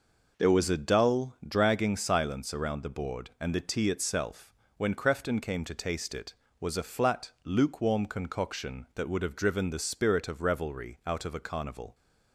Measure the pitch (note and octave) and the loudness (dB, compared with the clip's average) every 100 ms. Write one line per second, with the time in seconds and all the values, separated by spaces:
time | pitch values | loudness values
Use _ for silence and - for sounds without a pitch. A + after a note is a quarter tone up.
0 | _ _ _ _ F#2 F#2 F2 E2+ C#2+ G#2 | _ _ _ _ 6 6 4 0 4 6
1 | A#2+ B2+ B2+ - D2+ G#2 G#2+ G#2+ G#2+ G2 | 6 4 -2 -10 -2 4 4 4 2 0
2 | - F2+ D2+ C2+ - D2 D2+ D2 C#2+ C#2 | 2 2 2 -4 -6 -4 -4 -4 -6 -6
3 | C#2 B1+ B1 _ F2 F2 - - G#2+ F2 | -6 -6 -10 _ -2 -2 -2 0 0 0
4 | - F#2 B1 - - _ _ _ G#2 F#2+ | 0 -2 -2 -8 -20 _ _ _ -2 2
5 | C#3 C3+ - A#2 - F#2 E2 E2 F#2 E2 | 2 0 0 -2 -2 -4 -4 -6 -4 -4
6 | - C2+ - _ _ _ F2 D#2+ - - | -6 -10 -12 _ _ _ -4 -4 -6 0
7 | B2 A#2+ - _ - G2 D3 - A2+ A2 | 0 0 -8 _ -2 2 2 2 0 2
8 | G2+ G2+ F2 - F#2 - C#2 C2 - - | 0 -4 -6 -4 -4 -6 -8 -10 -12 -6
9 | D2+ F#2 F2 C#2 G2+ F#2+ F#2 D#2 - - | -2 -2 -2 0 0 2 -2 -2 -6 0
10 | A#2 F#2 - D2+ F2 D#2+ D#2+ C2+ A#1+ A#1+ | 2 4 0 -2 0 0 -2 -6 -12 -10
11 | - E2+ E2+ D2+ - E2 D2 B1+ A#1 _ | -6 -4 -4 -8 -8 -6 -6 -10 -14 _
12 | _ _ _ | _ _ _